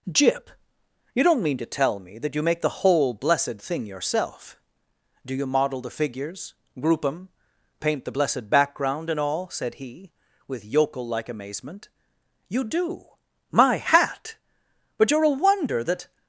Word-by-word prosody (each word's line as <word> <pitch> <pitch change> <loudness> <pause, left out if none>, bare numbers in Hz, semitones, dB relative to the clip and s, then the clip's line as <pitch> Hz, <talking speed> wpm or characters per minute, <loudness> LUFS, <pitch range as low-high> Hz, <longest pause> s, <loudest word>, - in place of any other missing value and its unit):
"Jip! 380 - +4 0.6
You - - +3
don't 330 -9 +4
mean 145 -4 0
to 120 - -7
tell 135 -5 0
me 95 +3 -17
that 150 +6 -5
you 150 - -1
make 170 +1 0
the - - -2
whole 160 -9 +4
blessed 120 -1 0
thing 145 - -5
yourself, 95 -3 -4 0.7
do 130 +1 -6
you 140 +1 -2
model 135 0 0
the 125 -1 -9
figures, 150 +4 -5 0.2
group 160 +1 +1
'em, 170 +7 -4 0.5
paint 150 -3 -1
the - - -5
blessed 135 -5 -2
background, 140 +3 +2
and 160 -2 -1
all?" 155 +5 -2
said 125 - -5
he, 155 +7 -14 0.3
with 130 -5 -7
yokel 145 +2 0
like 115 -1 -4
amazement. 110 - -10 0.6
"You 255 +3 -1
do? 345 +9 -4 0.4
My - - +6
hat! 445 0 +3 0.6
but 435 - +5
you're 310 +1 +4
a - - +6
wonder! 300 - +2
That 180 +8 -3
145 Hz, 160 wpm, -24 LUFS, 125-180 Hz, 0.7 s, My